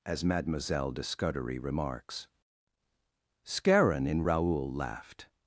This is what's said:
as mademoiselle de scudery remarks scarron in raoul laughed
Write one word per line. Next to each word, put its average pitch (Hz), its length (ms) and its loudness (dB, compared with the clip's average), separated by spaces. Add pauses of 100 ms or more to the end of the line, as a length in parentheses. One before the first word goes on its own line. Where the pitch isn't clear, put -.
as 82 180 -2
mademoiselle 80 680 0
de 65 100 -6
scudery 65 560 -4
remarks 67 680 -6 (1160)
scarron 113 640 4
in 78 160 2
raoul 80 500 2
laughed 65 560 -8 (180)